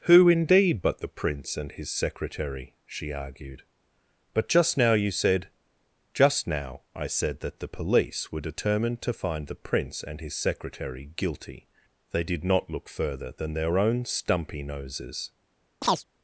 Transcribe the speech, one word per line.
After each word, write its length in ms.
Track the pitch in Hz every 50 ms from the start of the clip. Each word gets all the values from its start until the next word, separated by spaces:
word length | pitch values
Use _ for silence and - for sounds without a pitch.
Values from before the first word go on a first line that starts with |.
| -
"Who, 240 | - 170 180 180 175
indeed, 520 | 170 165 165 151 180 196 202 180 143 95
but 160 | - 80 -
the 100 | _ -
Prince 500 | 78 _ - - 82 73 71 69 - -
and 140 | 76 73 71
his 200 | - - 76 -
secretary?" 840 | - - - 78 - - 78 73 - - 78 71 67 67 64 - _ _ _
she 260 | - - - 76 73 73
argued. 500 | 69 69 69 67 - 69 67 67 - - _ _ _ _ _ _ _ _ _ _ _ _ _ _
"But 140 | - -
just 280 | - - 175 165 - -
now 180 | 143 123 117 113
you 180 | 107 104 104
said" 380 | 95 - - 98 92 92 87 - _ _ _ _ _ _ _ _ _ _ _ _ _
"Just 320 | - 131 143 - - -
now 340 | 87 78 73 69 65 64 - _ _ _
I 100 | - 76
said 360 | 73 - - 85 76 71 -
that 180 | - 73 - _
the 80 | -
police 640 | - - - 82 87 117 117 82 - - - - -
were 100 | - 78
determined 600 | 73 78 - - - 104 104 107 113 117 120 - -
to 100 | - 117
find 340 | - - 90 80 78 76
the 160 | 73 87 _ _
Prince 400 | - - 101 71 69 - - -
and 160 | - 78 76
his 160 | 80 76 -
secretary 760 | - - 95 82 _ - 80 - - 80 67 64 65 69 71 78
guilty; 520 | - 98 87 73 - - - 65 - _ _ _ _ _ _ _ _ _ _
they 140 | - 85 85
did 200 | 82 90 78 82
not 260 | 92 95 92 - -
look 200 | 80 71 _ -
further 440 | - - 80 76 69 65 65 64 -
than 160 | - 80 78 78
their 240 | 80 80 82 87
own 280 | 95 104 113 120 123 123
stumpy 580 | - - - - - 98 87 80 - - 73 71
noses. 680 | 71 71 71 69 67 67 - 62 62 65 - - - _ _ _ _ _ _ _ _ _ _ - - 180 - - _ _ _